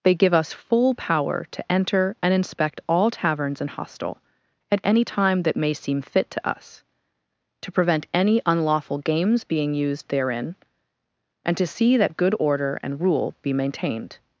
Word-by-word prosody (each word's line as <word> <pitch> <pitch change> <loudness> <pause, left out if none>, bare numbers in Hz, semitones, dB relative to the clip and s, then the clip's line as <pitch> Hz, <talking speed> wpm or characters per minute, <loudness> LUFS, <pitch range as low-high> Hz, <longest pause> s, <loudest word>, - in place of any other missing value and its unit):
They 185 -1 +6
give 185 +1 +4
us 160 -2 +3
full 245 +2 +2
power 160 -9 -1
to - - -6
enter 190 +1 +2
and 180 +1 +3
inspect 170 -5 -1
all 185 +7 +3
taverns 150 -8 -2
and 145 - -3
hostel, - - -8 0.5
at 200 -1 +2
any 220 +4 +4
time 190 -5 +1
that 160 - +1
may 150 0 0
seem 140 -1 -3
fit - - -1
to - - -5
us; - - -7 0.8
to - - -9
prevent 170 -4 +1
any 210 +6 +4
unlawful 155 -4 +1
games 170 +11 +1
being 150 -2 -1
used 145 0 -3
therein; 130 +3 -2 0.9
and 175 - +1
to 185 - +1
see 240 +7 +3
that 205 -8 +1
good 185 +4 +3
order 140 -1 0
and 140 +3 -6
rule 180 -3 +1
be 140 - -2
maintained. 135 -4 -3
165 Hz, 165 wpm, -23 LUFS, 145-190 Hz, 0.9 s, They